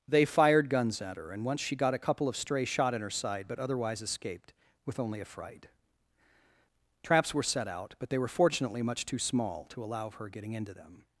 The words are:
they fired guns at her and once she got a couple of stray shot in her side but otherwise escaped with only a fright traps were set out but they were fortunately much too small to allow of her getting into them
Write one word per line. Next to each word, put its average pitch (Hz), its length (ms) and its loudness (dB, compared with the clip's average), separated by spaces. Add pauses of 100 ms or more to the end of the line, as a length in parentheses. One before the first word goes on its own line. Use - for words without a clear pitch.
they 151 180 8
fired 151 440 6
guns 120 320 2
at 95 160 -8
her 82 140 -10
and 104 140 -6
once 139 160 -2
she - 140 -4
got 131 180 2
a 127 60 -4
couple 147 280 0
of 120 100 -2
stray 135 280 -2
shot 127 280 2
in 113 80 -4
her 104 80 -6
side 101 380 -4
but 120 120 -8
otherwise 123 420 -2
escaped - 520 -8 (320)
with 131 140 -4
only 110 220 -4
a 98 40 -8
fright - 420 -14 (1400)
traps 160 300 4
were 147 100 0
set 117 240 -2
out 92 320 -8
but 123 100 -8
they 135 80 0
were 127 100 0
fortunately 120 540 2
much 117 240 -2
too 127 140 -4
small 95 460 -2
to - 180 -12
allow 110 240 -6
of 104 80 -12
her 107 140 -10
getting 104 240 -8
into 107 200 -6
them 87 320 -20 (140)